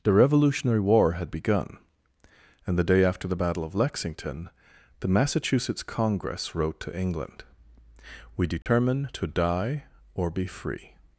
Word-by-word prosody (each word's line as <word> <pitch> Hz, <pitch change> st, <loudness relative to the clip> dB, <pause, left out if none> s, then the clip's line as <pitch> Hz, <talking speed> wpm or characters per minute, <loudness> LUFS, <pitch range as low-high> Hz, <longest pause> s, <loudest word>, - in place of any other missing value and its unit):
The 105 Hz, -, +4 dB
Revolutionary 135 Hz, -1 st, +5 dB
War 105 Hz, -3 st, +5 dB
had 85 Hz, 0 st, -6 dB
begun, 80 Hz, -, -2 dB, 0.9 s
and 90 Hz, -1 st, 0 dB
the -, -, +4 dB
day 95 Hz, +2 st, +5 dB
after 90 Hz, 0 st, 0 dB
the 95 Hz, -, -1 dB
battle 85 Hz, -1 st, -2 dB
of 80 Hz, +5 st, -9 dB
Lexington 85 Hz, -, -3 dB, 0.5 s
the -, -, -3 dB
Massachusetts 130 Hz, +5 st, +1 dB
Congress 110 Hz, -7 st, -3 dB
wrote 80 Hz, -1 st, -2 dB
to 85 Hz, -, -8 dB
England: 90 Hz, -4 st, -5 dB, 0.9 s
"We 90 Hz, -, +2 dB
determine 125 Hz, -, +1 dB
to -, -, -4 dB
die 95 Hz, -, -1 dB, 0.3 s
or 90 Hz, -2 st, -2 dB
be 95 Hz, +2 st, -3 dB
free." 95 Hz, +1 st, -9 dB
95 Hz, 140 wpm, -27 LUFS, 85-120 Hz, 0.9 s, Revolutionary